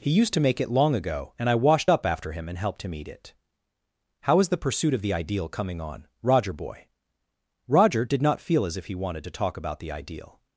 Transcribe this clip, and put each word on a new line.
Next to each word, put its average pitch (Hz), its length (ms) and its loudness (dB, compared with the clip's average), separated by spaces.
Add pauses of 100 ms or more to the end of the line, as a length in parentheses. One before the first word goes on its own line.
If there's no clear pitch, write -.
He - 80 0
used 214 240 4
to 170 60 2
make 135 200 2
it 127 120 -2
long 139 240 4
ago, 82 420 -6
and 120 100 -2
I 120 60 4
washed 143 380 4
up 139 160 2
after 80 260 -2
him 82 160 -8
and 90 100 -8
helped 95 260 -4
him 90 100 -6
eat 76 140 -10
it. - 260 -16 (880)
How 156 180 4
is 196 80 2
the 180 80 2
pursuit - 380 0
of 110 80 -2
the 98 100 0
Ideal 87 380 -2
coming 90 320 -6
on, 78 260 -12 (140)
Roger 113 320 2
boy?" 73 340 -12 (800)
Roger 143 380 4
did 131 160 0
not 151 180 2
feel 151 240 0
as 85 140 -4
if 90 80 -10
he 95 100 -6
wanted 87 300 -6
to 87 80 -10
talk 92 240 -2
about 78 240 -8
the 80 100 -8
Ideal. 76 500 -12 (180)